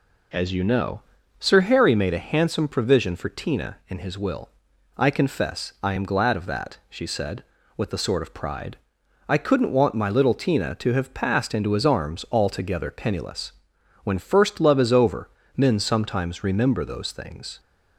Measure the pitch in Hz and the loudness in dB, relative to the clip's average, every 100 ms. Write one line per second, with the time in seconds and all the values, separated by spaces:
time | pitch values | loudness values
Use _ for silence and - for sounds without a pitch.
0 | _ _ _ 90 92 92 95 123 67 110 | _ _ _ -4 -2 0 0 0 -2 -6
1 | _ _ _ _ - 190 190 262 214 110 | _ _ _ _ 4 4 6 4 6 4
2 | 92 87 - 151 165 - 151 - 117 135 | 2 0 -2 0 0 0 -2 -2 4 4
3 | 95 87 101 - 175 123 58 - _ 90 | 4 -4 -6 -8 -4 -4 -4 -12 _ -10
4 | 95 95 98 76 - _ _ _ _ - | -8 -6 -6 -6 -12 _ _ _ _ 0
5 | 131 - 139 - 87 - - _ 98 98 | 0 2 -2 0 -4 -4 -14 _ -4 -2
6 | 95 98 120 95 92 64 - - _ - | -2 0 2 0 -4 -8 -8 -16 _ -10
7 | - - 73 117 _ _ _ - 104 95 | -8 -6 -6 -8 _ _ _ -8 -6 -4
8 | - 90 80 - 76 69 - - _ _ | -2 -2 -4 -8 -8 -8 -10 -14 _ _
9 | _ _ - 151 - 262 247 131 143 110 | _ _ -2 -2 2 2 4 2 2 2
10 | 101 113 135 110 - 143 73 71 127 123 | 0 2 2 2 0 0 -2 -2 0 0
11 | 127 - 247 147 - 110 104 104 151 117 | -2 -4 -2 0 -2 -2 0 2 2 2
12 | 76 87 - 117 101 - 95 85 73 - | -2 -8 -4 0 0 -2 -4 -4 -6 -6
13 | 120 90 53 - - _ _ _ _ _ | -4 -4 -6 -10 -12 _ _ _ _ _
14 | - 95 - 196 202 - 156 135 120 123 | -4 -4 2 4 4 4 4 6 6 6
15 | 113 65 - _ _ - 135 104 - 110 | 4 0 -14 _ _ 2 2 2 0 -2
16 | 101 98 87 85 98 98 131 107 73 62 | 0 -2 -4 -4 -2 0 2 0 -4 -8
17 | - - - 78 - - _ _ _ | -10 -12 -14 -14 -16 -18 _ _ _